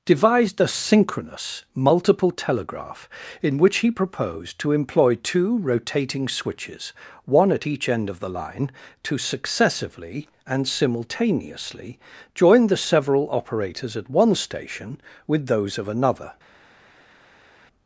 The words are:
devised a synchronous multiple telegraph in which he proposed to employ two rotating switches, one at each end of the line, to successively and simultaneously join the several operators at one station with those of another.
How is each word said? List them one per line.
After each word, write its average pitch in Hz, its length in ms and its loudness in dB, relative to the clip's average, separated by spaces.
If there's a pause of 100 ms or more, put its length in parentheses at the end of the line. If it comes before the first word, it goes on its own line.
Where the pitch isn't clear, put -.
devised 214 540 4
a 170 80 4
synchronous - 960 0 (120)
multiple 175 560 4
telegraph 80 760 -6 (360)
in 143 160 0
which 190 180 4
he 233 140 0
proposed 98 680 -6
to 147 140 -2
employ 147 420 4
two 185 460 0
rotating 135 680 -2
switches, - 640 -8 (340)
one 170 260 4
at 139 160 -2
each 143 200 -4
end 110 220 -2
of 87 100 -10
the 98 100 -8
line, 92 420 -6 (320)
to 139 160 -4
successively - 1080 -4 (200)
and 131 200 -2
simultaneously 120 1300 -4 (340)
join 220 340 6
the 190 100 2
several 143 520 2
operators 110 680 -6
at 113 140 -10
one 190 240 4
station - 680 -6 (280)
with 147 200 0
those 104 300 0
of 101 100 -6
another. 113 460 -2 (1500)